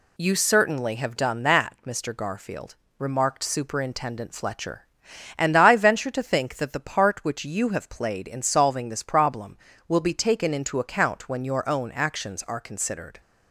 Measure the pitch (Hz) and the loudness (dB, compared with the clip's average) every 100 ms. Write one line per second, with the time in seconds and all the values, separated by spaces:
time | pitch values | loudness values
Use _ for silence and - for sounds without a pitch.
0 | _ - 175 190 - 214 - 143 120 110 | _ -2 0 2 4 4 4 0 -2 -2
1 | 127 117 127 117 131 165 113 _ - 120 | -6 0 -2 2 4 4 4 _ -10 -8
2 | - 110 104 95 - 85 - - _ _ | -8 -6 -6 -6 -10 -12 -12 -20 _ _
3 | 139 135 131 - - - 135 143 131 123 | -4 2 0 0 -4 -4 -2 -4 -4 -6
4 | 127 117 117 - 107 - - - _ _ | -8 -8 -10 -6 -6 -6 -10 -12 _ _
5 | - - - - 160 160 190 233 208 220 | -20 -20 -16 0 4 8 8 8 6 4
6 | 269 262 - 156 127 - 143 143 - - | -2 -4 0 0 0 -6 -6 -6 -4 4
7 | 196 - 156 139 139 175 240 190 - - | 4 2 -4 -4 -6 -2 -2 -2 -6 -6
8 | 117 95 87 117 - 156 139 131 120 113 | -4 -4 -8 -6 0 4 2 2 -6 -8
9 | - 156 151 123 101 - - - _ 165 | 0 2 2 0 -14 -18 -20 -20 _ 0
10 | 170 165 233 233 170 143 143 135 - - | 2 0 0 2 0 -2 -2 -4 -4 0
11 | 151 - - 127 131 131 - 143 120 120 | 0 0 -6 -6 -2 -2 0 -2 -4 -4
12 | 151 - 104 92 - 117 - 202 - 87 | -4 -4 -10 -10 -8 -10 -10 -8 -6 -6
13 | 85 - _ _ _ | -10 -18 _ _ _